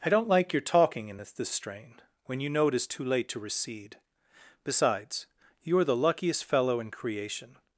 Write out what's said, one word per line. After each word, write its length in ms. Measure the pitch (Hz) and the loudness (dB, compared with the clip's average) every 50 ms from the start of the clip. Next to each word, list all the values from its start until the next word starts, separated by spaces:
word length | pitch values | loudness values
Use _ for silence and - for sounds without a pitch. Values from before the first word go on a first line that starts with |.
| - | 2
I 60 | 165 | 4
don't 200 | 196 220 233 233 | 2 2 4 4
like 220 | 190 185 180 - | 4 2 4 2
your 120 | - 143 - | -2 -2 -2
talking 460 | - - 175 165 156 - 123 107 107 | 4 6 6 6 6 2 -8 -10 -10
in 100 | 98 | -12
this 160 | 101 104 - | -12 -14 -14
this 160 | _ - 120 - | _ -8 -6 -6
strain 460 | - - - 107 98 104 117 - 113 - _ _ _ _ _ | -6 -8 -8 -8 -12 -12 -16 -20 -20 -20 _ _ _ _ _
when 120 | - 127 131 | -8 -8 -6
you 100 | 139 147 | -4 -2
know 200 | 147 151 151 147 | 2 4 4 4
it 60 | 127 | 4
is 120 | 123 - | 2 -2
too 160 | - - - | -2 -8 -6
late 240 | 135 127 131 127 117 - | -2 0 0 0 0 -4
to 120 | - 120 | -8 -10
recede; 560 | 104 104 - - - - 113 107 101 104 - _ _ _ _ _ _ _ _ - - - _ _ | -8 -8 -6 -6 -6 -8 -10 -14 -14 -18 -20 _ _ _ _ _ _ _ _ -20 -20 -20 _ _
besides, 640 | _ 147 135 - 151 123 107 98 - _ - - - _ _ _ _ _ _ _ | _ -4 0 4 4 4 2 0 -6 _ -12 -12 -12 _ _ _ _ _ _ _
you 160 | _ 160 170 | _ 0 2
are 60 | 185 | 2
the 140 | 175 143 123 | 2 2 2
luckiest 480 | 117 139 165 165 - 185 170 156 - - | 2 2 2 0 0 -2 -4 -4 -4 -2
fellow 340 | - - 135 127 127 123 120 | 0 2 2 2 2 0 -2
in 100 | 113 107 | -4 -8
creation. 680 | - - - 117 107 101 104 107 - - - 120 127 _ _ _ _ | -12 -8 -6 -6 -6 -4 -6 -8 -10 -12 -12 -16 -20 _ _ _ _